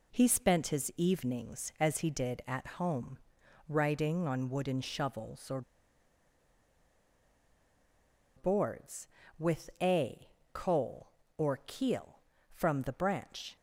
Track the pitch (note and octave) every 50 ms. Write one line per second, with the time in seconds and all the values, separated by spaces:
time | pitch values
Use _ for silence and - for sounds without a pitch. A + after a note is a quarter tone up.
0 | _ _ - - B3 A#3+ - - - G3 F3+ E3 - - D#3+ C#3+ - - - -
1 | E3+ F3+ F#3+ - - B2 B2+ A#2+ A2 A#2 A2+ - - - - _ D#3 D#3 C#3+ -
2 | - D#3+ C#3+ - B2+ B2 B2 - - - B2+ C3 - - - - F3 F3+ D#3 B2
3 | - - C3+ - - _ _ _ _ - - - - - D3 D#3 D3 D3 D3+ D3
4 | D#3 D3+ D#3+ F3+ F3+ D3 C3 B2+ C3 B2+ B2+ C#3 C3+ C#3 C3 C3 B2+ - - -
5 | D3 C3+ - A2 A2 A2+ C#3 - - - C3+ C3 B2+ _ _ _ _ _ _ _
6 | _ _ _ _ _ _ _ _ _ _ _ _ _ _ _ _ _ _ _ _
7 | _ _ _ _ _ _ _ _ _ _ _ _ _ _ _ _ _ _ _ _
8 | _ _ _ _ _ _ _ - - F3+ G3 G#3 D#3+ A2+ - - - - - -
9 | - _ _ - - - - - D#3 E3+ D#3+ - - - - - F3 F#3 F#3 E3+
10 | C3+ G#2+ - - - - - _ _ _ _ - - F#3+ F3 D3+ A#2+ A2 - -
11 | - - _ _ _ _ _ - D#3 D3 C3+ - - - - - C4+ B3+ F3+ G2+
12 | - - - _ _ _ _ _ _ _ - - - E3 D3 C#3 B2+ C#3+ C3 -
13 | F3 G3 G3 C3 - - - - - - - _